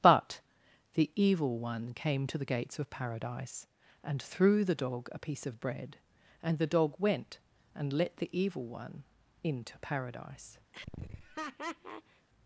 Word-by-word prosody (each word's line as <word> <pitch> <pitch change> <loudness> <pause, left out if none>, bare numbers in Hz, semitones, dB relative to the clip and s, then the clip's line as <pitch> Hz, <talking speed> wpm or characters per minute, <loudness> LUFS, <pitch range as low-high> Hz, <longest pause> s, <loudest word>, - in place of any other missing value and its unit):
But - - +9 0.5
"the 155 -1 +5
Evil 175 - +4
One 120 0 -4
came 135 +1 0
to 155 +4 -3
the 140 0 -3
gates 125 +5 -2
of 145 - -3
Paradise, 120 0 -6 0.4
and 140 -3 -2
threw 200 - +6
the 180 - +4
dog 125 -4 -3
a - - -9
piece 150 -3 -6
of 125 -6 -6
bread, - - -5 0.4
and 165 -1 +1
the 160 0 +3
dog 160 -1 +4
went 205 +1 +1 0.4
and 140 -2 -3
let 170 +5 +1
the 170 - -3
Evil 180 -8 0
One 140 +7 -11 0.4
into 135 -9 -3
Paradise. 140 +1 -6
145 Hz, 140 wpm, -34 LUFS, 125-165 Hz, 0.5 s, But